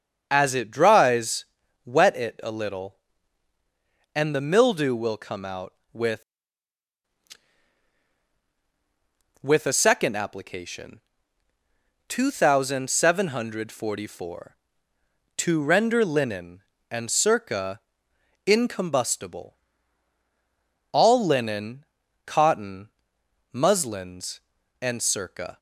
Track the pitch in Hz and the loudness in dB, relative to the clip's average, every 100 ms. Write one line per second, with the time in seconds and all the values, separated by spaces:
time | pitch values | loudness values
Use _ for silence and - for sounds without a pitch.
0 | _ _ _ 139 143 127 107 120 180 214 | _ _ _ 2 2 -2 -6 4 6 8
1 | 135 120 113 - - _ _ _ 120 135 | 6 4 -2 -8 -10 _ _ _ -2 4
2 | 190 - 113 - 113 110 104 95 98 _ | 4 4 -8 -6 -8 -6 -6 -6 -12 _
3 | _ _ _ _ _ _ _ _ _ _ | _ _ _ _ _ _ _ _ _ _
4 | _ 151 151 143 143 196 254 170 143 117 | _ -4 -2 -2 2 4 4 4 0 0
5 | 113 107 - 104 95 92 92 _ _ 110 | -4 -6 -10 -10 -8 -10 -10 _ _ -4
6 | 117 110 _ _ _ _ _ _ _ _ | -4 -4 _ _ _ _ _ _ _ _
7 | _ _ _ - _ _ _ _ _ _ | _ _ _ -20 _ _ _ _ _ _
8 | _ _ _ _ _ _ _ _ _ _ | _ _ _ _ _ _ _ _ _ _
9 | _ _ _ _ 135 151 139 135 220 240 | _ _ _ _ 0 2 2 2 2 2
10 | 143 104 101 98 - 92 87 - 80 - | 0 -4 -6 -10 -12 -14 -12 -16 -16 -20
11 | _ _ _ _ _ _ _ _ _ _ | _ _ _ _ _ _ _ _ _ _
12 | _ - 269 - 156 139 135 135 131 - | _ -2 -2 2 4 4 0 -6 -4 2
13 | 170 175 185 127 113 107 110 - 110 104 | 2 2 -4 -4 -6 -8 -10 -8 -6 -6
14 | 104 - 87 87 - _ _ _ _ _ | -8 -10 -12 -12 -16 _ _ _ _ _
15 | _ _ _ - - 165 143 180 226 233 | _ _ _ -6 0 0 2 2 2 0
16 | 202 151 131 95 87 92 _ _ _ 117 | 2 0 -2 -6 -12 -20 _ _ _ -8
17 | 117 - 208 226 - 104 95 98 _ _ | -4 0 2 0 -2 -6 -6 -10 _ _
18 | _ _ _ _ - 220 240 - 180 139 | _ _ _ _ 2 2 2 -4 0 0
19 | 120 - 95 87 104 _ _ _ _ _ | 0 -6 -8 -14 -18 _ _ _ _ _
20 | _ _ _ _ _ _ _ _ _ 139 | _ _ _ _ _ _ _ _ _ 4
21 | 202 254 190 135 113 104 107 131 _ _ | 6 6 4 2 0 -6 -8 -14 _ _
22 | _ _ - - 156 107 101 95 107 _ | _ _ -4 2 4 2 -6 -14 -18 _
23 | _ _ _ _ _ 120 165 202 131 101 | _ _ _ _ _ 0 2 2 -2 -8
24 | 90 90 - - _ _ _ _ 127 120 | -10 -14 -14 -16 _ _ _ _ -6 -4
25 | - 107 90 - 87 - | -4 -4 -8 -10 -12 -12